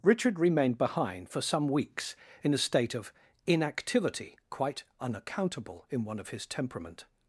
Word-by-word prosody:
Richard 220 +1 +6
remained 145 -9 +5
behind 90 -1 0
for 140 - -3
some 150 +2 +2
weeks 140 -1 -1 0.3
in 145 - +4
a - - +3
state 120 -2 +3
of 115 -5 -7 0.3
inactivity 170 +8 +1
quite - - -3 0.2
unaccountable 120 - -4
in 125 -5 -1
one 110 0 -6
of 95 - -11
his - - -7
temperament. - - -6
145 Hz, 150 wpm, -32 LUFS, 115-170 Hz, 0.3 s, Richard